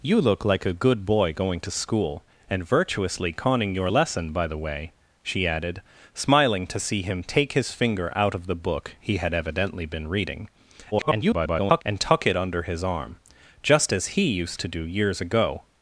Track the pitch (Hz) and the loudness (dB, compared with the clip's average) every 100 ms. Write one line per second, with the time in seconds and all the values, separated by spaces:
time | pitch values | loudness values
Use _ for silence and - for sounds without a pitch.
0 | 139 226 131 95 104 95 98 87 131 117 | 4 4 4 4 2 2 0 2 2 2
1 | 95 107 87 78 95 87 - - - 110 | 2 2 2 0 -2 -2 -6 -8 -2 0
2 | 82 73 _ _ - 95 87 143 185 - | 0 -4 _ _ -4 -4 2 0 2 -2
3 | 92 - 90 80 131 127 101 95 92 117 | -4 -2 -4 -2 0 0 0 0 2 2
4 | 165 - 80 82 82 78 78 73 80 _ | 2 -2 -4 -2 -2 -2 -4 -6 -8 _
5 | _ _ - 98 87 80 85 87 - - | _ _ -6 0 0 0 -4 -8 -14 -20
6 | - - - 143 135 98 90 104 - 104 | -20 -6 4 6 6 2 -4 -6 -4 -2
7 | 92 90 - 151 143 139 120 - 120 101 | -2 -4 0 0 2 -2 -2 0 0 0
8 | 85 - 104 98 90 85 87 73 - - | -2 2 0 0 -4 -4 -2 -4 -6 -10
9 | - 101 87 85 80 85 98 - 80 82 | -4 -2 0 -2 -2 -2 -2 -4 -8 -8
10 | 78 101 90 69 107 _ _ - - 107 | -4 -2 -2 -6 -12 _ _ -20 -2 0
11 | - 107 127 98 78 80 98 - 104 101 | 2 2 2 0 0 0 2 2 0 -4
12 | - 160 113 90 92 87 85 82 92 85 | 2 2 4 2 0 -2 -2 -2 -2 -2
13 | 60 - _ - - - - 151 - 98 | -6 -14 _ -20 -20 -8 2 4 4 0
14 | - - 185 92 85 - 87 82 82 95 | 0 0 0 0 -4 -6 -6 -6 -4 0
15 | 104 90 87 113 90 - _ _ | 0 0 0 2 2 -2 _ _